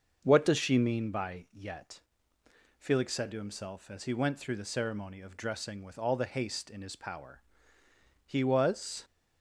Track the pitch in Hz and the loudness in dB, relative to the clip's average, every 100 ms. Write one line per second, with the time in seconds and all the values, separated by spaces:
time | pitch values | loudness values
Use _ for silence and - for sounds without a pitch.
0 | _ _ 127 151 151 147 - 127 120 117 | _ _ 8 8 8 2 4 4 6 2
1 | 110 101 92 90 - 98 98 82 - - | -2 -2 -4 -6 -14 -12 -10 -10 -12 -20
2 | _ _ _ _ _ _ _ _ - 135 | _ _ _ _ _ _ _ _ 2 2
3 | 120 - 110 110 104 - 98 95 - 98 | 2 -4 -4 -6 -8 -8 -10 -12 -14 -10
4 | - 117 139 143 - 110 98 123 113 107 | -4 0 0 -2 -6 -6 -4 -2 -2 -4
5 | 98 95 95 95 117 107 - 101 95 101 | -8 -12 -16 -8 -6 -4 -6 -10 -12 -2
6 | 117 127 123 135 110 - - 101 95 - | 0 2 0 -2 -4 -6 -10 -12 -12 -10
7 | - 85 69 - _ _ _ _ _ _ | -10 -10 -12 -20 _ _ _ _ _ _
8 | _ _ _ 139 131 131 143 208 - - | _ _ _ 0 4 6 4 2 -8 -12
9 | - _ _ _ | -14 _ _ _